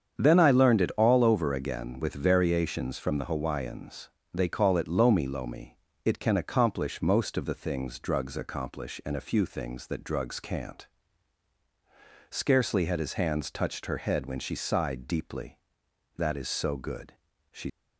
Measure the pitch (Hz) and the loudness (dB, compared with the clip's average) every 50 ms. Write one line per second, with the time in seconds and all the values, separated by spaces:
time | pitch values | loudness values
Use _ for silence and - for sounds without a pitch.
0 | _ _ _ - 110 147 165 185 170 147 127 127 131 127 117 98 90 78 - - | _ _ _ 2 4 6 6 8 6 6 6 6 6 6 6 4 2 0 2 2
1 | 110 117 127 127 120 113 113 87 82 71 69 67 67 67 64 58 58 62 64 - | 4 6 6 6 6 4 4 4 2 0 -2 -2 -2 -4 -4 -4 -6 -8 -6 -4
2 | - 78 - 71 71 90 92 92 90 85 85 85 85 - - - 64 64 64 - | -4 -4 -4 0 4 4 4 6 4 4 2 2 0 -2 -2 -4 -4 -6 -6 -4
3 | - - 73 71 67 62 82 76 73 80 76 71 65 60 57 53 50 - - - | -4 -2 -2 -2 -2 -2 -2 -2 -2 -2 -2 -2 -4 -6 -8 -10 -14 -14 -16 -18
4 | - _ _ _ _ _ - 87 92 87 - - 107 98 92 85 - 78 85 98 | -18 _ _ _ _ _ -2 -2 -2 0 0 2 2 4 4 2 0 0 2 4
5 | 117 123 110 87 69 67 67 67 64 60 58 57 58 - _ _ _ _ _ _ | 6 6 6 4 2 0 -4 -4 -6 -6 -8 -10 -12 -16 _ _ _ _ _ _
6 | _ 113 110 - - 117 104 92 - - - 131 120 113 - - 78 71 - - | _ -2 -2 0 0 2 2 2 0 0 2 2 2 2 2 -2 -4 -4 -2 0
7 | - 85 98 117 110 - - - 71 76 73 - - 82 71 65 65 64 62 - | 2 4 4 4 2 0 -4 -4 -4 -4 -6 -4 -4 -4 -4 -2 -4 -6 -8 -8
8 | - - 80 69 67 65 67 - 58 - - 69 65 62 - - 62 67 - - | -4 -2 0 0 -2 -4 -6 -8 -8 -6 -6 -6 -6 -6 -8 -10 -10 -10 -10 -10
9 | _ 73 73 69 - - - 107 95 - - - 60 60 62 62 - - 73 62 | _ -4 -4 -4 -4 0 0 0 0 0 -4 -8 -8 -6 -8 -10 -8 -8 -8 -8
10 | - - 78 71 65 62 - - - - 92 76 58 50 50 - - _ _ _ | -4 -4 -4 -4 -4 -4 -8 -12 -8 -6 -6 -6 -6 -8 -12 -16 -20 _ _ _
11 | _ _ _ _ _ _ _ _ _ _ _ _ _ _ _ _ _ _ _ _ | _ _ _ _ _ _ _ _ _ _ _ _ _ _ _ _ _ _ _ _
12 | - - - - - _ - - - - 131 131 120 - - 98 87 85 90 78 | -20 -20 -20 -20 -20 _ -10 -4 2 4 4 4 4 2 2 0 2 2 0 -2
13 | 78 76 - - 92 80 76 76 - - _ - 92 82 - - - - 76 - | -2 -4 -2 -2 0 0 0 -2 -2 -4 _ -4 -4 -4 -4 -8 -6 -6 -6 -4
14 | - 107 90 76 65 65 65 65 - - - - - - 117 92 82 71 69 64 | -2 -2 -2 -2 -2 -4 -8 -8 -6 -8 -8 -8 -4 -2 -2 -2 -2 -2 -4 -8
15 | 64 67 87 80 - _ - 65 55 - - _ _ _ _ _ _ _ _ _ | -6 -4 -4 -4 -4 _ -10 -10 -10 -10 -16 _ _ _ _ _ _ _ _ _
16 | _ _ _ - 82 78 73 71 65 - - - - 78 71 67 65 67 65 58 | _ _ _ -4 -2 -2 -2 -4 -6 -6 -6 -2 -2 -2 -2 -2 -4 -8 -8 -8
17 | - - _ _ _ _ _ _ _ _ _ - - 71 _ _ _ _ _ | -10 -16 _ _ _ _ _ _ _ _ _ -10 -10 -10 _ _ _ _ _